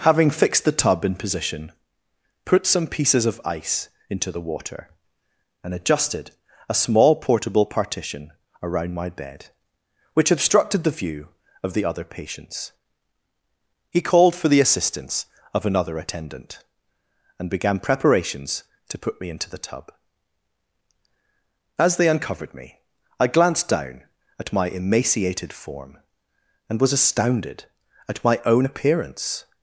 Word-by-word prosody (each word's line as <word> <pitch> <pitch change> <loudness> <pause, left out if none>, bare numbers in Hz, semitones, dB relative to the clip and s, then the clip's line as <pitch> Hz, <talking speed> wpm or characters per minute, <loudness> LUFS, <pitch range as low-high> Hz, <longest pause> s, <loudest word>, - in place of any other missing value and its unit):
Having 160 -1 +5
fixed 155 - +3
the 155 - +4
tub 95 - +2
in 95 - 0
position, 85 -4 -5 0.7
put 185 +1 +3
some 180 -3 +3
pieces 130 -7 +3
of 110 - -2
ice - - -3 0.2
into - - -3
the 85 - -8
water, 80 -2 -9 0.7
and 90 +1 -7
adjusted 90 0 0 0.4
a - - -3
small 115 +7 +5
portable 110 -4 +1
partition 75 +1 -6 0.3
around 90 0 -4
my 85 +1 -6
bed, 70 -5 -14 0.7
which 155 +1 +4
obstructed 200 +3 +3
the 160 - 0
view 75 -5 -7 0.3
of - - -6
the - - 0
other - - -4
patients, - - -10 1.2
he 175 - +2
called 175 0 +6
for 175 -2 -1
the 145 -2 +6
assistance 140 - +2 0.3
of - - -1
another 90 -5 -1
attendant, 80 -1 -11 0.7
and 90 0 -8
began 100 +1 -1
preparations 70 -5 0 0.3
to - - -7
put - - -7
me 90 - -8
into 80 - -7
the - - -12
tub. - - -12 1.9
As 175 0 +3
they 175 -2 +5
uncovered 155 -2 -3
me, - - -18 0.4
I 125 - +4
glanced 170 +5 +3
down 65 -5 -3 0.3
at - - -9
my 95 -2 0
emaciated 95 0 0
form 70 0 -14 0.7
and 110 +2 -4
was 135 0 +4
astounded 125 - +2 0.4
at - - -7
my 120 -1 +3
own 115 +3 +5
appearance. 145 +4 -2
110 Hz, 135 wpm, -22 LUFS, -, 1.9 s, called